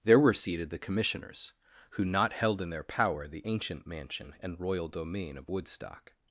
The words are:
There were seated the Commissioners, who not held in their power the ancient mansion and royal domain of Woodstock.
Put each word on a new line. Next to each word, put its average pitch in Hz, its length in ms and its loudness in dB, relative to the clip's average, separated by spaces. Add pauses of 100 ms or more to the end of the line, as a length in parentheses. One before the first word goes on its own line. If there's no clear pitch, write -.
There 110 160 10
were 139 140 8
seated 85 380 -2
the 85 80 -6
Commissioners, - 720 -4 (380)
who 101 140 0
not 98 280 2
held 107 260 2
in 87 120 -4
their 80 120 -6
power 80 440 0
the 78 160 -10
ancient 110 420 -4
mansion 80 540 -10
and 87 180 -6
royal 90 300 -2
domain 82 480 -6
of 67 160 -10
Woodstock. - 640 -6 (180)